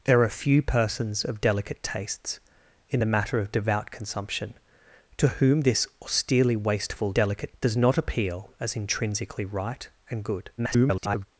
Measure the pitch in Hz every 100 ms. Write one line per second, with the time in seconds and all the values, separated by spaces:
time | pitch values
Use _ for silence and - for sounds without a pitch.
0 | - 123 113 - 143 143 143 123 110 -
1 | 110 101 - 107 117 101 - - - -
2 | 101 - - - _ _ _ _ _ 127
3 | 110 107 101 120 101 113 107 104 - -
4 | 104 104 101 - 104 - _ _ _ -
5 | _ - 139 - 135 151 131 113 - _
6 | - - - 127 123 113 107 104 - -
7 | 104 98 104 101 - - 127 113 123 131
8 | - - 98 87 104 _ 113 117 101 -
9 | 110 101 - - 98 101 101 123 - _
10 | _ 113 104 95 - - 117 120 135 95
11 | - 104 101